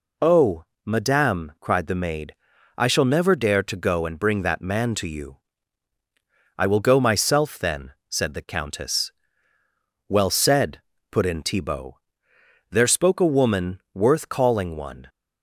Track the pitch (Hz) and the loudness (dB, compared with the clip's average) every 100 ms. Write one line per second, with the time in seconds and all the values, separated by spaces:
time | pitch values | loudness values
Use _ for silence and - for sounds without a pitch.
0 | _ _ 156 175 123 80 _ _ 104 110 | _ _ 4 6 4 0 _ _ -4 -2
1 | 107 143 139 92 78 _ - 90 85 90 | 2 2 2 0 -6 _ -2 -2 0 -4
2 | 87 78 76 _ _ _ _ - 127 156 | -4 -6 -10 _ _ _ _ -4 0 2
3 | 127 151 180 180 113 101 98 95 98 87 | 2 2 2 2 2 2 0 -4 -2 0
4 | 82 80 104 104 87 80 90 104 120 107 | -2 -2 -2 0 -2 -4 -4 -4 -2 -4
5 | 87 76 69 67 _ _ _ _ _ _ | -6 -8 -12 -16 _ _ _ _ _ _
6 | _ _ _ _ _ - 95 104 127 135 | _ _ _ _ _ -2 2 2 4 4
7 | 123 104 - 147 151 - 90 73 67 _ | 4 0 2 0 0 -4 -6 -6 -10 _
8 | _ - 82 73 - 90 73 - 65 - | _ -6 -6 -8 -8 -8 -8 -10 -6 -6
9 | - _ _ _ _ _ _ _ _ _ | -6 _ _ _ _ _ _ _ _ _
10 | _ 101 95 - - 139 95 - _ _ | _ 0 0 0 2 2 0 -6 _ _
11 | _ - 92 80 - 101 76 69 65 _ | _ -2 -2 -4 -4 -6 -6 -10 -10 _
12 | _ _ _ _ _ _ _ 101 120 - | _ _ _ _ _ _ _ 0 2 4
13 | 180 185 175 135 123 98 90 92 _ 95 | 2 2 2 4 2 2 -2 -8 _ 0
14 | 110 156 - - 127 110 90 78 71 64 | 2 2 -2 0 2 2 -4 -8 -12 -14
15 | 65 _ _ _ | -20 _ _ _